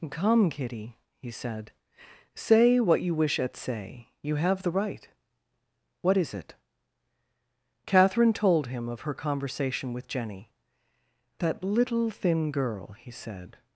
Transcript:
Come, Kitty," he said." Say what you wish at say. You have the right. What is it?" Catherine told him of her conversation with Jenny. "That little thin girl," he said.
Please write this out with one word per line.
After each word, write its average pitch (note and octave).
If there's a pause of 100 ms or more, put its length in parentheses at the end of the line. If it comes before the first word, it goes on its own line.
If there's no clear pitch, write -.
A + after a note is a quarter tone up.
Come, G3+
Kitty," A#2+ (220)
he B2
said." A2 (640)
Say A#3+
what F#3
you F3+
wish D#3
at B2+
say. A2 (120)
You D3
have F3+
the F3
right. F#3 (920)
What F#3+
is F3
it?" F#2+ (1300)
Catherine G3
told E3+
him A#2+
of A#2+
her D3
conversation C3+
with B2
Jenny. G#2+ (880)
"That E3
little A#3
thin E3
girl," A2+
he -
said. F#2 (180)